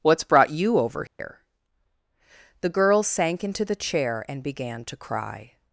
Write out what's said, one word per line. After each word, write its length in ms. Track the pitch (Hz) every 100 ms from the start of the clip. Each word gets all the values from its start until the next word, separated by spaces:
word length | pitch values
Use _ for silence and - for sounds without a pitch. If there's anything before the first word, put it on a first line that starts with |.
"What's 220 | 156 165
brought 260 | - 147 131
you 280 | 151 208 214
over 260 | 117 -
here?" 360 | - - - - _ _ _ _ _ _ _ _ _ - _ _
The 80 | 180
girl 340 | 190 196 208
sank 400 | 208 - 165 180
into 220 | 202 196
the 100 | 208
chair 500 | 208 - 165 127 113 107
and 160 | 139
began 420 | 139 135 123 117 120
to 100 | -
cry. 560 | - 107 107 107 113 _ _